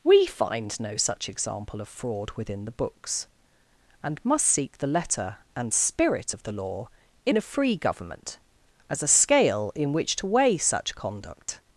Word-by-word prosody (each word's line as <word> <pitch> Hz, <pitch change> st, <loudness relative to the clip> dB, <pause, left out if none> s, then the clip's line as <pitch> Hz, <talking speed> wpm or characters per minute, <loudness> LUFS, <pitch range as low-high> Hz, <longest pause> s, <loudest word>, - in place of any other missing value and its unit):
"We 390 Hz, +4 st, +8 dB
find 110 Hz, -, -4 dB
no 105 Hz, -2 st, -7 dB
such -, -, 0 dB
example 105 Hz, +1 st, -6 dB
of 105 Hz, -, -11 dB
fraud 110 Hz, -4 st, -7 dB
within 105 Hz, -2 st, -8 dB
the 115 Hz, -, -10 dB
books, -, -, -5 dB, 0.8 s
and 150 Hz, +1 st, -5 dB
must 295 Hz, +4 st, +3 dB
seek 140 Hz, -3 st, +3 dB
the 140 Hz, -, -4 dB
letter 140 Hz, -, -1 dB, 0.2 s
and 120 Hz, -3 st, -5 dB
spirit 330 Hz, -, +2 dB
of -, -, -14 dB
the 110 Hz, -, -8 dB
law 95 Hz, -2 st, -8 dB, 0.4 s
in -, -, +3 dB
a 220 Hz, -, +3 dB
free 265 Hz, -3 st, 0 dB
government, 85 Hz, -, -6 dB, 0.5 s
as -, -, -3 dB
a 150 Hz, -, -4 dB
scale 150 Hz, -, +6 dB
in 145 Hz, -2 st, -2 dB
which 160 Hz, -, 0 dB
to -, -, -3 dB
weigh 240 Hz, -1 st, +4 dB
such -, -, +1 dB
conduct.... 100 Hz, 0 st, -9 dB
125 Hz, 170 wpm, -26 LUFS, -, 0.8 s, We